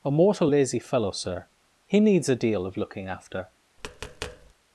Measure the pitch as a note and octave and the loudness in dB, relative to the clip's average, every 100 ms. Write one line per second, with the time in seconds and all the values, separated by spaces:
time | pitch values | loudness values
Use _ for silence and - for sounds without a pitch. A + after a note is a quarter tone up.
0 | D3 D3 F#3+ F#3+ D#3+ C#3+ C3 A#2+ - C3+ | 0 4 4 4 2 4 2 -2 -2 -2
1 | G2+ - F#2+ F2 - _ _ _ _ G3+ | -2 -6 -8 -10 -12 _ _ _ _ 2
2 | G#3+ F#3 C3+ B2+ A#2 G2+ F#2+ G2+ F#2+ G#2+ | 4 4 2 0 0 0 -4 -6 -8 -8
3 | F#2+ F#2 - F#2 F#2 _ _ _ - - | -10 -12 -10 -12 -12 _ _ _ -18 -16
4 | - - - - - _ _ | -20 -12 -14 -14 -20 _ _